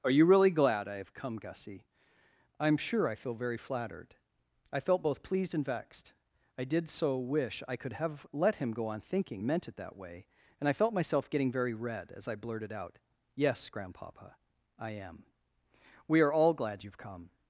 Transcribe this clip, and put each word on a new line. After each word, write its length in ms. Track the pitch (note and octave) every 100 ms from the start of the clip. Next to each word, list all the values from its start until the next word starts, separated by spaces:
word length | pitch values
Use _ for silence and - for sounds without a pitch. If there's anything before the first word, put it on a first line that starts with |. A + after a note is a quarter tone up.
"Are 80 | B2+
you 140 | C#3
really 240 | E3 F#3+ F#3+
glad 380 | D#3 C#3 G#2 G2+
I 80 |
have 180 | G2+ G2
come, 240 | - C3 A2+
Gussie? 480 | F#2+ F2+ - F#2+ _ _ _ _ _ _ _ _
I'm 180 | D3+ D3+
sure 300 | - A#3 D3
I 60 |
feel 220 | G#2+ C3
very 220 | A2+ B2 A#2
flattered." 580 | - B2+ A2+ E2 E2+ _ _ _ _ _ _
I 60 | C#3+
felt 240 | - F3+
both 180 | D#3 C3+
pleased 320 | - F#3+ F#3
and 100 | D#3+
vexed. 500 | C#3 A#2 - - - _ _ _ _ -
I 60 |
did 240 | B2+ E3 D#3+
so 300 | - D3+ C3
wish 440 | B2 D3+ A#2+ - -
I 80 | B2+
could 180 | B2+
have 320 | G#2+ D#3+ D3 -
let 240 | C#3+ F#3 -
him 160 | B2
go 140 | A2 A2
on 160 | G#2+
thinking 420 | - F#3+ F#3 G2+
meant 260 | A2+ D#3 -
it 80 | -
that 200 | F2+ F2+
way, 300 | F2+ F2 - _ _ _
and 80 | C#3+
I 40 |
felt 220 | C#3 A3
myself 360 | G3+ D#3+ C#3+ -
getting 220 | D3 C3
very 220 | B2+ B2
red 380 | A2 A#2 A2 F2 -
as 100 | G#2
I 80 |
blurted 380 | G#2+ A#2 A2 G#2+
out 260 | G#2+ F2 _ _ _ _ -
"Yes, 340 | C#3+ A#2+ -
grandpapa, 680 | G#2+ F#2 - - - - _ _ _ _ _
I 140 | A2
am 340 | G#2 F#2+ D#2+ - _ _ _ _ _ - - -
we 120 | D#3+
are 120 | D3
all 220 | D#3 D#3+
glad 280 | D#3 A2 G2+
you've 160 | G2+ -
come. 320 | - F#2 F2 _